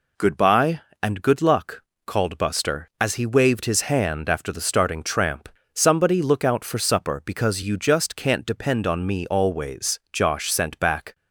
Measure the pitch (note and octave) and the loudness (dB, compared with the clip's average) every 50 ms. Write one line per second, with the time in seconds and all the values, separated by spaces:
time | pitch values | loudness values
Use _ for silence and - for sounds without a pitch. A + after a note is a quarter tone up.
0 | _ _ _ _ - G2 D#2 - G2+ F#2+ G2+ A#2 C3+ D#3+ E3 D3+ _ _ _ _ | _ _ _ _ 0 0 2 4 4 6 6 6 4 2 0 -4 _ _ _ _
1 | - A2 G2+ G2+ - C3+ C#3+ - D#3+ D#3+ D3+ G2+ - - - - _ _ _ _ | -4 -4 -4 0 2 2 2 4 4 4 4 2 0 -8 -18 -18 _ _ _ _
2 | _ - - A2 F#2 F2 D#2+ - F2+ D#2 - - - E2+ D2 D2 E2 _ _ _ | _ -4 0 0 0 0 -2 -2 -2 -2 -2 -2 -4 -4 -4 -6 -8 _ _ _
3 | A2 G#2+ - - A#2+ A2+ A#2 C3+ B2+ C3 B2 G#2+ - A#2+ A2 - - - C#3+ C3+ | -4 -4 -2 -4 -6 0 2 4 4 4 2 0 -2 -2 -2 -2 0 0 0 0
4 | G#2 E2 D#2 D2+ D#2 E2 E2 - - - F2+ F2 - - - G#2+ F#2 F2 E2+ D#2+ | 0 0 -2 -4 -2 -2 -2 -2 -2 -8 -8 -4 -6 0 2 2 2 2 0 -6
5 | D#2 - - A2+ G2 D#2+ C#2+ C#2 _ - _ _ _ _ _ - - D#3+ D#3 E3 | -8 -4 0 0 0 0 -2 -6 _ -20 _ _ _ _ _ 2 2 2 4 4
6 | F3 E3+ F3+ F#3 D#3 C3+ D3 - - C3 B2 A#2+ - - - A2+ - - A#2 F#2 | 2 2 2 0 2 0 0 2 2 0 0 0 -4 -8 -6 -4 0 0 0 0
7 | _ - C#2+ C#2+ _ - G2 - A#2 A2+ G2 F#2+ F#2+ G2+ G#2 F#2+ - C#3+ D3 E3 | _ -4 -6 -6 _ -10 -4 -2 -2 -2 -2 -2 -4 -4 -4 -2 2 2 2 2
8 | - - - - - C3+ B2 - - - A2+ _ - C#3 C3 A2+ F#2+ F#2 E2+ F2 | 0 -6 -8 -4 -2 -2 -2 0 -2 -6 -8 _ -2 -2 -2 0 0 0 0 0
9 | F2+ F#2+ G2+ F#2 F2 - F#2+ G2 F#2+ F#2+ F2 D#2 D2 C#2 C2 - - - - - | 0 -2 -2 -2 -2 -2 0 2 2 2 0 -2 -6 -8 -8 -8 -6 -6 -6 -6
10 | _ _ - - G2+ E2 D2+ D2+ - - - - F2 D#2 - _ F2 E2 D#2 D2+ | _ _ -4 0 0 0 0 -2 -4 -4 -2 -2 -2 -4 -2 _ 0 0 0 -2
11 | _ - _ _ _ _ | _ -16 _ _ _ _